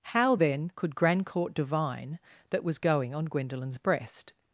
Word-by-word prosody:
How, 245 +2 +4
then, 160 - +2
could 165 -6 -4
Grandcourt 175 +1 +2
divine 155 +1 -3 0.3
that 185 - -1
was 165 -4 -1
going 145 -6 +1
on 155 +2 -3
Gwendolen's 130 -3 -5
breast? 135 -8 -2
155 Hz, 145 wpm, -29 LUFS, 135-175 Hz, 0.3 s, How